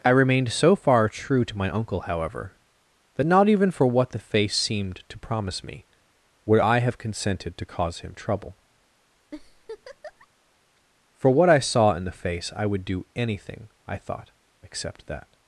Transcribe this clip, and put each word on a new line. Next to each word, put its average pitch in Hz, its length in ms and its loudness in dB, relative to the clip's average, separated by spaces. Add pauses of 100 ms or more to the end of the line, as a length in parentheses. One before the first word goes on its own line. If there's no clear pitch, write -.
I 127 60 4
remained 131 420 4
so 175 240 4
far 120 320 4
true 123 380 0
to 104 120 -10
my 98 120 0
uncle, 98 340 -4
however, 80 520 -6 (600)
that 139 100 0
not 190 240 4
even 196 200 4
for 147 160 2
what 123 260 2
the 113 80 -6
face 107 360 0
seemed 98 540 -4
to - 100 -18
promise 104 420 -6
me, - 260 -16 (580)
would 110 160 4
I 113 180 2
have 120 220 -2
consented 101 580 -6
to - 80 -10
cause 85 340 -6
him 85 140 -16
trouble. - 460 -8 (2500)
For - 180 0
what 165 200 4
I 147 100 6
saw 107 340 2
in 90 120 -6
the 87 60 -6
face, - 440 -8
I 107 100 -4
would 98 180 -2
do 92 220 -6 (100)
anything, 110 540 -8 (160)
I - 120 -10
thought, - 340 -12 (320)
except - 420 -12
that. - 300 -14 (120)